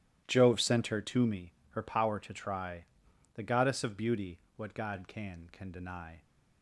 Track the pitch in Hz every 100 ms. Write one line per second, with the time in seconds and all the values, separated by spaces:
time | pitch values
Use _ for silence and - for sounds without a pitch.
0 | _ _ - 127 123 110 - 120 - 107
1 | - 127 117 98 87 _ _ 110 - 113
2 | 110 104 - 98 - 95 90 87 - _
3 | _ _ _ - 101 120 135 127 127 98
4 | 113 113 92 87 _ - 107 - 107 98
5 | 90 - 101 87 85 - 95 90 90 90
6 | 82 82 _ _ _ _